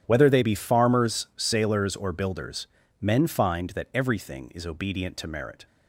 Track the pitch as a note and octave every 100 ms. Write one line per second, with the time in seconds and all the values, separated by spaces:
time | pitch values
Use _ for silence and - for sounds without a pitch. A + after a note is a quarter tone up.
0 | - A#2+ D3 C3 A2+ G2+ - A#2+ A#2+ B2
1 | A#2 - - - - A2 G#2+ G#2 G2 -
2 | G2 E2+ G2 E2+ B1 - - _ _ _
3 | G2 A#2 D#3+ - G2+ E2+ F2+ F2+ - A#2+
4 | B2+ G#2+ - C2+ B1+ F2 E2+ D#2+ G2 F#2
5 | F#2 - F2 D2+ A#1+ - - _